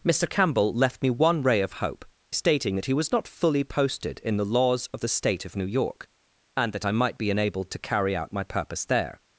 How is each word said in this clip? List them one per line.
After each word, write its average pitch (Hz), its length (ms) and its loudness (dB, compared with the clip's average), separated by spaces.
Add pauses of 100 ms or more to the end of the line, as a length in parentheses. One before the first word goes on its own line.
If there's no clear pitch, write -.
Mister 170 220 2
Campbell 117 480 2
left 127 300 0
me 131 80 2
one 151 320 2
ray 120 180 4
of 95 120 -2
hope - 320 -4 (240)
stating 135 460 0
that 98 100 -2
he 131 80 0
was 156 160 0
not 233 160 0
fully 143 380 2
posted - 560 -2
in 107 160 -2
the 101 100 0
laws 123 480 2
of 120 60 -10
the 117 80 -2
State - 360 -2
of 90 120 -10
New 95 100 -2
York, 104 400 -2 (500)
and 117 160 -2
that 104 140 -6
I 101 80 0
might 117 260 0
be 107 120 -2
enabled 98 400 0
to - 80 -8
carry 98 360 0
out 82 200 -4
my 98 100 -2
purpose 87 400 -6
there. 98 380 -2 (160)